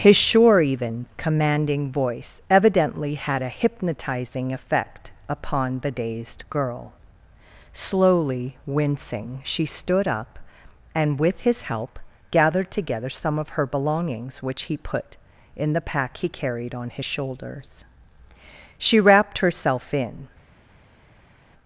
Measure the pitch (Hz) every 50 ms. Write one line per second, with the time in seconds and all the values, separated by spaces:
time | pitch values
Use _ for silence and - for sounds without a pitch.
0 | - 202 202 - - - - 226 233 233 214 185 156 139 135 123 123 117 113 120
1 | 123 - - - - 160 156 151 151 151 147 147 151 147 143 143 143 135 131 147
2 | 135 123 117 127 - - - - - - 190 196 190 220 185 190 156 131 - 156
3 | 147 147 151 143 - - 135 131 127 127 - - - 220 226 - 185 175 156 -
4 | - - 131 123 127 - - 131 127 131 131 131 - - 156 131 101 - - -
5 | - - - - - - 147 - - - - 139 131 127 127 131 - 143 131 -
6 | 117 113 113 113 117 - - - - - - 147 139 123 120 123 120 117 - -
7 | - - - _ - _ - - - - - - - - - - - - 196 190
8 | 185 185 180 175 160 139 131 123 123 135 - - - 143 139 147 147 143 147 139
9 | - - - 107 110 117 127 135 - - - - 160 147 - - - - 180 190
10 | 202 175 120 107 123 - - - - - - - - - - _ - - - 160
11 | 156 151 143 131 156 175 196 - - 240 233 - - - 120 110 113 - _ -
12 | - - - _ - - - 165 156 160 160 185 190 - - 208 165 143 123 110
13 | 117 135 - - - 160 151 151 151 - - - 143 127 - 139 139 151 151 165
14 | 175 170 120 110 120 131 - - - 131 131 - - - 156 - _ - - 127
15 | - _ - - _ _ _ - - _ - - 147 151 151 165 - - - 147
16 | 131 123 - - - 170 - - - 131 120 117 120 123 127 123 120 120 - -
17 | 131 - - - 139 135 127 131 123 123 127 135 - - - - - - _ -
18 | - _ _ - - - - - - - - - - - - - - - 226 220
19 | 190 202 196 202 208 - - - - 175 - - - 151 131 123 - - - 143
20 | 123 107 - - 143 - _ - - _ _ _ _ _ _ - _ _ _ _
21 | _ _ - - _ _ _ _ _ _ _ _ _